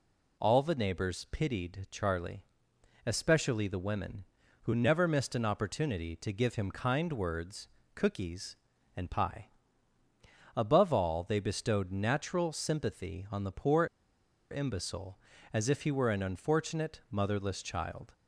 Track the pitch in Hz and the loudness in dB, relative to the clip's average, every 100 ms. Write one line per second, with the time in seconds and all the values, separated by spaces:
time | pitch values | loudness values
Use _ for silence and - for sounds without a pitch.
0 | _ _ _ _ 104 123 147 151 101 87 | _ _ _ _ 4 4 4 0 0 0
1 | 92 87 - - 156 110 87 95 92 - | -2 -2 -10 -4 -2 -2 -4 -8 -12 -2
2 | 101 92 90 98 _ _ _ _ _ _ | 0 0 -2 -10 _ _ _ _ _ _
3 | - - - 160 - 110 104 95 95 104 | -4 -2 4 4 4 0 0 -2 -2 -4
4 | 90 101 - _ _ _ - 117 120 160 | -6 -10 -14 _ _ _ 0 4 4 6
5 | 175 147 - 123 110 104 104 - 151 92 | 4 2 0 -2 0 0 -2 -2 -2 -2
6 | 82 82 - 101 123 - 98 - 123 131 | -4 -6 -6 0 0 0 -4 -2 0 0
7 | 170 131 90 82 87 - - - _ - | 0 0 -2 -2 -6 -12 -18 -20 _ 0
8 | 202 - 87 87 - - _ _ _ - | 0 0 -6 -6 -12 -14 _ _ _ -8
9 | 90 - 92 - - _ _ _ _ _ | -4 0 0 -2 -18 _ _ _ _ _
10 | _ _ - - - - 107 156 196 123 | _ _ -20 -20 -6 -4 4 6 6 4
11 | 85 82 90 104 101 - - 104 90 95 | 2 0 0 0 0 -2 0 0 0 -2
12 | 107 143 - 180 170 151 - 156 113 - | 0 0 -2 -2 -2 -2 -2 0 -2 -4
13 | 90 90 98 101 98 - 139 156 170 _ | -8 -8 -6 -4 -4 -2 2 4 2 _
14 | _ _ _ _ _ - 139 98 - 90 | _ _ _ _ _ -4 -4 -4 -6 -8
15 | 95 - - - - 113 110 143 156 135 | -10 -14 -20 -20 -4 -2 0 0 0 2
16 | 123 101 95 92 - 156 - 160 156 - | 2 2 0 -2 0 0 0 -4 -4 -8
17 | _ 101 101 104 98 92 - 87 87 - | _ 0 0 0 -2 -4 -6 -6 -6 -8
18 | 78 _ | -16 _